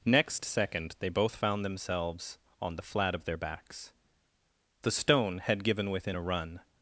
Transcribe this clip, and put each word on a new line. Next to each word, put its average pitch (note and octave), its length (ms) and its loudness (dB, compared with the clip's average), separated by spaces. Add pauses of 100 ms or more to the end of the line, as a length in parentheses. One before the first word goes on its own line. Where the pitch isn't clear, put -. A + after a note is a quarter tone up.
Next C3 380 4
second - 540 -2
they G2 120 -2
both G2+ 260 2
found G#2 280 0
themselves F2+ 760 -4 (200)
on G#2+ 160 -4
the - 60 -6
flat F#2+ 320 0
of F2 120 -8
their E2 120 -2
backs. - 560 -10 (880)
The A2+ 100 2
stone G#2+ 480 4
had G2+ 240 0
given G#2 260 2
within F#2+ 260 -2
a F2+ 80 -4
run. E2+ 380 -2 (220)